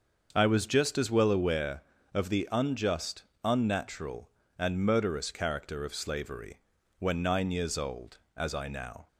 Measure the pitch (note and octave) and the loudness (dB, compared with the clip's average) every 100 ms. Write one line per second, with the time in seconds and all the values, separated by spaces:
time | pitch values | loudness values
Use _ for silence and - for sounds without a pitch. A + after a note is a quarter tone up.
0 | _ _ _ G#2 G#2+ A2 - C3 D3 - | _ _ _ 4 6 4 4 2 2 -2
1 | A2 A2+ A2 G2 F2+ D#2+ D2 C#2 _ _ | 2 4 6 4 2 0 -2 -6 _ _
2 | _ G2+ F#2 G2+ F#2 A2+ C#3 B2 G#2 E2+ | _ -2 0 -2 0 -2 0 0 0 0
3 | - - _ _ G#2+ B2 A2 F#2+ - - | -4 -10 _ _ 0 2 2 0 -4 -8
4 | D2 A#1+ B1+ _ _ - F2+ F2+ G2+ A2+ | -8 -8 -14 _ _ -4 -2 2 4 4
5 | G#2 D2 - - E2+ D2 - D2 C#2+ - | 2 -2 -6 -4 -4 -4 -6 -8 -6 -6
6 | - D2 C#2+ B1 G#1+ - _ _ _ _ | -4 -4 -4 -10 -12 -18 _ _ _ _
7 | F#2 E2+ F2+ F#2+ F#2+ F2+ E2+ E2 C#2 B1 | -2 0 2 2 2 0 -2 -2 -4 -6
8 | A#1+ - _ - D#2+ D2 C#2 C#2 B1 G#1+ | -14 -20 _ -6 -4 -4 -6 -8 -10 -14
9 | - | -20